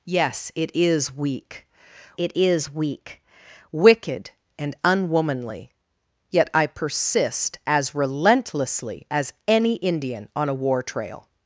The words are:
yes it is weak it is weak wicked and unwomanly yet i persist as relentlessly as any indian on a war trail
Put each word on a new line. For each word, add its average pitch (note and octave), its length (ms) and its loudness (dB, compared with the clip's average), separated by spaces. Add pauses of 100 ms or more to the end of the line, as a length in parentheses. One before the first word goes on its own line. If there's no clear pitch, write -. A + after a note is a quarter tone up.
yes E3 500 -2
it D#3+ 180 -2
is D#3 400 2
weak C#3 540 -6 (500)
it F3 160 -2
is F3 380 2
weak D3+ 500 -6 (500)
wicked E3 600 4 (260)
and C#3+ 260 -6
unwomanly D#3+ 880 0 (580)
yet E3+ 240 4
i D#3 140 4
persist - 1000 -4
as C#3+ 280 0
relentlessly C#3 1160 0
as C#3+ 220 -2 (140)
any A3+ 280 2
indian C3+ 600 -4
on D3 140 -2
a C#3 40 -2
war C3 280 0
trail - 460 -8 (180)